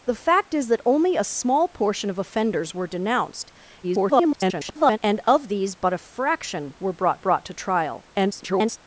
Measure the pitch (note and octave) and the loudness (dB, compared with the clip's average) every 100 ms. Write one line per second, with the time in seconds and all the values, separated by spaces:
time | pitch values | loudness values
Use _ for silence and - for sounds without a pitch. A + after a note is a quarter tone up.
0 | - A3+ - F4+ - D4+ A#3 A#3 - C#4+ | -4 -2 2 2 2 -4 0 0 2 2
1 | F4+ E4+ G3+ - B3 C#4 F4 - G#3 G3+ | 2 2 -2 -4 0 2 0 0 -2 0
2 | G3+ F#3 F#3 A3 A3 E3+ E3 F3+ F3+ F3+ | -4 -4 -4 -2 0 -2 -4 -6 -6 -4
3 | G3 A#3+ D#3+ - - - - - F3 F#3 | -2 -2 -4 -8 -16 -18 -20 -10 -2 0
4 | F#3+ C4+ E4+ C#4 F#3 F3+ - D4+ D4+ G#3+ | 4 4 4 2 -2 -2 -8 2 2 4
5 | G#3+ G#3 - C#4+ B3 G3+ G3 F#3 F#3 F3+ | 0 0 2 2 2 -4 -4 -2 -2 -2
6 | - - C4+ D#4+ - F3 C#3+ - F#3+ F3 | -8 -4 -2 -2 -6 -8 -8 -6 -6 0
7 | F3+ - F#3+ D#3+ - E3+ - F#3 D3+ A#2 | -2 0 0 -2 -2 -12 -2 -2 -2 -8
8 | - - G3 - - F#3 A3 - | -6 0 0 -2 -4 0 0 -4